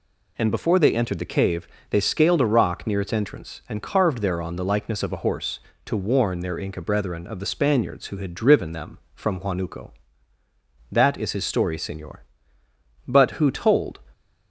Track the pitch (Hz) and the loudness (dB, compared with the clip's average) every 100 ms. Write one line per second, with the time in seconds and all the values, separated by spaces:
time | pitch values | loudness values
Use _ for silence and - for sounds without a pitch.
0 | _ _ _ - 110 104 160 180 147 104 | _ _ _ -2 0 0 2 4 4 4
1 | 117 85 90 - 110 85 - - _ 107 | 0 -2 -2 2 2 0 -6 -20 _ 0
2 | - - 160 175 113 113 95 87 - 101 | 0 2 4 4 4 4 4 0 -2 -2
3 | 98 110 104 - - - - 107 - 190 | 0 -2 -4 -8 -14 -18 -8 -8 -2 2
4 | 180 123 101 85 85 87 92 104 - 104 | 2 2 -2 0 -4 -2 0 0 -2 -4
5 | 92 90 113 80 - - - _ - 107 | -4 -2 -2 -2 -6 -10 -16 _ -6 -4
6 | 98 135 104 90 90 87 98 92 85 104 | 0 2 2 0 -4 -4 -6 -6 -2 -2
7 | 92 85 85 95 92 - 139 143 85 - | -2 -8 -8 -8 -8 -2 2 2 0 -8
8 | - 95 90 87 117 147 80 82 73 - | -10 -8 -8 0 4 4 4 -8 -10 -14
9 | _ - 110 92 98 90 92 - - - | _ -6 -4 -2 -4 -2 -4 -8 -14 -20
10 | _ _ _ _ _ _ _ _ - 110 | _ _ _ _ _ _ _ _ -4 2
11 | 139 - 104 101 - 127 95 80 - 78 | 2 2 -4 -4 -2 0 0 -2 -6 -10
12 | 76 - - _ _ _ _ _ _ _ | -12 -16 -20 _ _ _ _ _ _ _
13 | - 135 127 - 147 - 220 143 80 - | 2 4 4 4 0 2 2 2 0 -10
14 | - _ _ _ _ | -20 _ _ _ _